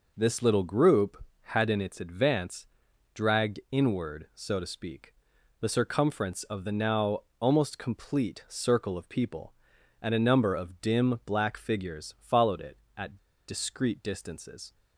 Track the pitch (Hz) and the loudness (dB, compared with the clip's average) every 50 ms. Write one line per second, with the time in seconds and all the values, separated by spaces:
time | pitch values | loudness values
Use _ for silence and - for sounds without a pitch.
0 | _ _ _ 101 110 117 - - 120 117 104 101 92 85 98 110 156 190 156 104 | _ _ _ 0 0 0 0 2 2 4 4 4 2 0 2 4 6 6 6 6
1 | 101 98 - - - - _ _ _ - - 113 113 110 107 101 98 92 - - | 4 0 -4 -18 -20 -20 _ _ _ -2 0 0 2 2 2 0 -2 -4 -6 -10
2 | 92 85 85 92 127 147 135 98 87 90 - - - _ _ _ _ _ _ _ | -12 -10 -2 0 2 2 2 0 -4 -6 -10 -14 -18 _ _ _ _ _ _ _
3 | _ _ _ - 107 107 110 110 110 107 101 - - _ 131 135 139 123 101 90 | _ _ _ -2 2 2 4 2 2 0 -4 -10 -12 _ 0 2 2 2 2 0
4 | 82 78 73 78 82 _ _ - - - 104 95 87 85 - _ - 87 69 - | -4 -6 -8 -12 -14 _ _ -16 -4 -2 -2 -2 -2 -6 -10 _ -10 -12 -12 -14
5 | - - _ _ _ _ _ _ _ _ _ _ - 110 - 123 117 _ - - | -18 -20 _ _ _ _ _ _ _ _ _ _ -4 -2 0 0 0 _ 2 2
6 | 147 151 - - 104 92 98 - - - 107 98 90 107 104 104 110 110 110 110 | 2 0 0 -2 -4 -4 -4 -8 -8 -8 -10 -8 -6 -4 -2 0 0 0 2 2
7 | 107 104 104 - _ _ _ _ 117 127 147 156 147 - - - - 127 107 - | 2 0 0 -4 _ _ _ _ 0 2 4 4 2 0 -6 -8 -6 -6 -6 -6
8 | - - 143 143 123 92 - - - _ - - - - 120 113 - 104 92 87 | -6 -4 -2 -2 -2 -2 -4 -12 -18 _ -12 -4 2 2 2 2 2 -4 -6 -6
9 | - _ - 131 123 110 - 78 - - _ _ _ _ _ _ _ _ _ _ | -8 _ -2 -2 -2 -2 -4 -12 -12 -14 _ _ _ _ _ _ _ _ _ _
10 | - 113 113 113 113 120 131 131 110 101 92 - 92 90 92 - - 110 113 120 | -4 0 2 4 4 6 6 6 4 2 0 -2 -6 -10 -12 -4 0 2 2 4
11 | 123 127 120 113 _ - 101 107 107 107 - - - - 113 104 92 90 80 78 | 2 2 0 -2 _ -2 -2 0 0 -2 -4 -8 -4 -4 -2 -2 -2 -8 -10 -10
12 | - - - _ - - 127 120 117 110 92 - - 69 - _ _ _ _ - | -14 -16 -18 _ -4 2 4 4 4 4 2 -4 -8 -14 -16 _ _ _ _ -10
13 | 98 - 98 - _ _ _ _ _ - - - - - _ - 135 120 101 - | -10 -10 -12 -18 _ _ _ _ _ -10 -8 -6 -6 -8 _ 0 0 0 0 -2
14 | - 107 95 - - 95 82 80 - - - - - - _ _ _ _ _ | -6 -8 -8 -6 -8 -12 -12 -12 -14 -16 -16 -16 -16 -18 _ _ _ _ _